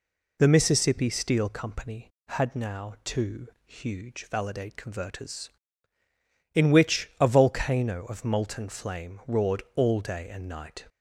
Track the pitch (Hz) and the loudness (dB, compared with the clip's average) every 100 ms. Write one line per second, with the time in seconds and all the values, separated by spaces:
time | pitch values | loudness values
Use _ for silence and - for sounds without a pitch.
0 | _ _ _ _ 143 156 - 147 - 127 | _ _ _ _ 6 6 6 2 2 0
1 | 123 - - 120 104 - 110 - 120 110 | -2 -2 -2 0 0 -6 -10 -8 -10 -12
2 | - _ - - 127 127 113 98 104 104 | -16 _ -10 -4 -2 -2 -6 -8 -12 -12
3 | - - 107 - 123 _ _ - 120 95 | -6 -2 -2 -6 -14 _ _ -10 -8 -8
4 | 120 - - 110 101 101 101 - 113 98 | -10 -14 -6 -6 -4 -8 -10 -12 -10 -8
5 | 92 - 110 - - _ _ _ _ _ | -8 -10 -12 -12 -14 _ _ _ _ _
6 | _ _ _ _ _ - 151 156 160 - | _ _ _ _ _ 2 6 6 6 0
7 | - _ 135 135 131 - - 127 120 90 | -6 _ 6 8 6 4 -2 0 -2 -4
8 | 92 104 117 107 104 - 101 - 107 90 | -8 -6 -2 0 -2 -6 -10 -8 -8 -8
9 | 87 98 - 117 101 98 - - 120 110 | -10 -14 -4 0 0 -2 -4 2 2 2
10 | 101 87 92 98 92 80 76 - - _ | -2 -8 -10 -12 -10 -10 -12 -18 -20 _